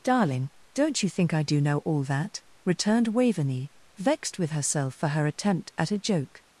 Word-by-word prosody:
"Darling, 180 - +2 0.2
don't 280 -4 +2
you 195 - +2
think 170 0 +1
I 155 -1 +2
do 150 0 +2
know 145 0 +2
all 150 -2 -1
that?" 145 +8 -3 0.2
returned 215 +6 +3
Waveney, 160 - +1 0.3
vexed 280 +4 -1
with 165 -4 -1
herself 140 -3 0
for 165 - -1
her 150 0 +1
attempt 185 +3 -1
at 160 +2 0
a 210 - +1
joke. 185 - -2
160 Hz, 180 wpm, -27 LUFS, 145-210 Hz, 0.3 s, returned